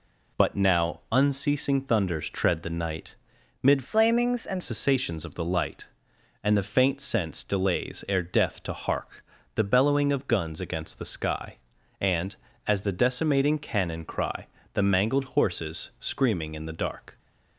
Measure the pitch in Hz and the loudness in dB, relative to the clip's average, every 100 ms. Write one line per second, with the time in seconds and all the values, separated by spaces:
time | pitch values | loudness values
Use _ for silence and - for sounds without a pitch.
0 | _ _ _ - 95 104 98 87 85 78 | _ _ _ 0 2 4 2 4 0 -4
1 | _ 123 143 135 - 143 - 139 135 110 | _ 2 2 2 0 0 0 0 2 2
2 | 95 82 - - 101 82 82 85 82 80 | 2 -2 -4 0 2 2 -2 -2 -2 -6
3 | - - _ _ _ _ 131 139 - 214 | -10 -20 _ _ _ _ 4 4 2 2
4 | 226 233 240 247 - 185 - 110 - 135 | 4 2 0 -2 -4 -4 -2 0 0 0
5 | - 80 80 80 82 90 76 - - _ | -2 -6 -6 -4 0 0 -2 -8 -20 _
6 | _ _ _ _ 104 104 95 - 131 135 | _ _ _ _ 2 2 2 2 2 0
7 | - 110 82 - - 98 95 82 78 - | -2 -2 -2 -6 -4 0 0 0 -4 -8
8 | - 95 87 113 92 - - 85 - 76 | -2 -2 0 0 0 -2 -10 -6 -2 -2
9 | - - _ - _ - 101 127 143 143 | -4 -20 _ -20 _ -4 2 4 4 2
10 | 143 139 - 104 82 80 90 82 80 - | 2 0 0 0 0 -4 -4 -4 -6 -6
11 | - - 90 78 101 - _ _ _ _ | -6 -2 -2 -2 -8 -14 _ _ _ _
12 | 98 85 95 - _ _ - 104 101 90 | 0 0 -4 -8 _ _ -2 0 0 2
13 | 123 - 160 139 139 151 - 104 87 82 | 0 2 0 2 2 0 -2 -2 -2 -4
14 | 82 - 80 - - _ _ - 98 95 | -6 -4 -4 -4 -12 _ _ 0 2 2
15 | 110 135 131 - 107 - 78 - - _ | 2 0 0 0 0 0 -6 -6 -10 _
16 | - - 131 92 78 78 80 82 90 - | -10 0 2 2 -2 -6 -6 -4 -4 -4
17 | - - _ _ _ | -16 -20 _ _ _